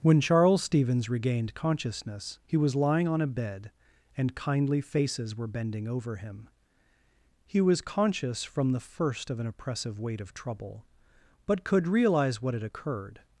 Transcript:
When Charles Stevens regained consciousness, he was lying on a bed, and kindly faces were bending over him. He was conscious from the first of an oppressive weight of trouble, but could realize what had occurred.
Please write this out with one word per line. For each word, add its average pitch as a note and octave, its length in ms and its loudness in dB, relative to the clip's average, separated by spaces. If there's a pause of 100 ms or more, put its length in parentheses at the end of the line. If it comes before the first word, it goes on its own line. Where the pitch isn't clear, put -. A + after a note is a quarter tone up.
When D#3+ 160 8
Charles E3+ 440 6
Stevens B2 460 2
regained A#2+ 440 -2
consciousness, A2+ 920 -6
he E3 100 0
was D3 180 2
lying D3+ 320 2
on D#3+ 140 0
a D#3 60 0
bed, A2 420 -8 (480)
and C3 180 0
kindly C#3+ 460 0
faces C3 560 -2
were A#2 100 -6
bending A2 400 -6
over A#2 280 -6
him. G#2 340 -14 (960)
He G3 160 2
was F#3 200 4
conscious F#3 640 -2
from C3 280 0
the B2+ 80 0
first - 500 -4
of A#2 100 -4
an A#2 60 -4
oppressive A2+ 540 -8
weight A2+ 200 -6
of G2 140 -12
trouble, G#2 520 -10 (600)
but G3+ 180 0
could F#3 240 2
realize E3+ 540 2
what B2 140 -2
had A2 80 -6
occurred. G#2+ 580 -8 (180)